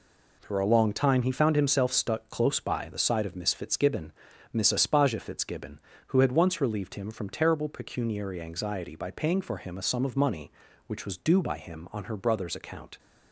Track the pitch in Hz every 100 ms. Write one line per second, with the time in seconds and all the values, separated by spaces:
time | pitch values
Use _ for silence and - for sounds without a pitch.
0 | _ _ _ _ - 98 101 113 110 98
1 | 143 131 123 131 156 147 143 - 127 -
2 | - 113 _ - 123 - - 82 82 -
3 | - 113 104 90 85 - - - 143 107
4 | 78 _ - - - 113 104 95 - 147
5 | 143 113 - 92 - 82 71 73 _ -
6 | _ 131 131 135 185 - 127 107 92 -
7 | 101 - 101 - 165 156 151 - 113 -
8 | 117 104 101 90 82 82 104 101 85 78
9 | 90 - 151 190 - 98 92 92 - 120
10 | 131 135 139 82 73 _ - _ _ 107
11 | - 95 - 190 131 78 - 80 82 110
12 | 95 107 117 107 87 - - - - -
13 | _ _ _